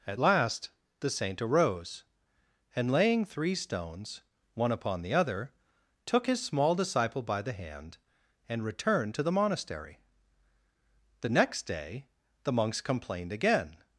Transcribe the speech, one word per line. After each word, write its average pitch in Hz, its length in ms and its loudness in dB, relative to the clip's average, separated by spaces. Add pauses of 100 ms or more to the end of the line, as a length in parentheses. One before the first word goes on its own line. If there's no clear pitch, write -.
At 101 140 -4
last 147 520 2 (300)
the 143 100 -2
Saint 98 320 -2
arose, 113 600 2 (720)
and 123 160 0
laying 220 340 4
three 170 300 -2
stones 90 640 -6 (320)
one 120 180 2
upon 98 300 -2
the 87 120 -4
other, 131 400 0 (520)
took 240 220 2
his 254 180 0
small 147 320 4
disciple 127 480 0
by 104 180 -2
the 120 120 -6
hand 80 440 -10 (500)
and 117 160 -4
returned 110 520 0
to 147 80 -2
the 165 80 2
monastery. 175 680 -2 (1200)
The - 80 -2
next 180 340 4
day 87 440 -8 (360)
the 139 100 0
monks 113 280 2
complained 92 520 -4
again. 107 440 0 (220)